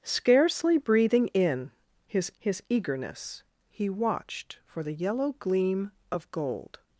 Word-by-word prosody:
Scarcely 325 +6 +5
breathing 225 -2 +4
in 150 -9 0 0.4
his 195 -2 -2
his 205 -2 -3
eagerness 145 - -4 0.3
he 205 -2 -4
watched 220 +4 -4
for 165 - -8
the 150 0 -6
yellow 225 - -2
gleam 190 +1 0 0.2
of 175 -2 -6
gold. 145 -7 -6
195 Hz, 120 wpm, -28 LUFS, 175-235 Hz, 0.4 s, Scarcely